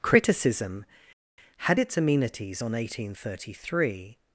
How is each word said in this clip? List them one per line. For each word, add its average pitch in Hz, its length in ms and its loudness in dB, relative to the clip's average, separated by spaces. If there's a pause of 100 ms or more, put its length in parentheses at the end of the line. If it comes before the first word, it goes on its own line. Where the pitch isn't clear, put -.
Criticism 113 840 2 (720)
had - 220 2
its 254 200 0
amenities 131 640 0
on 113 120 -4
eighteen 110 400 -6
thirty - 540 -10
three. 110 540 -2 (160)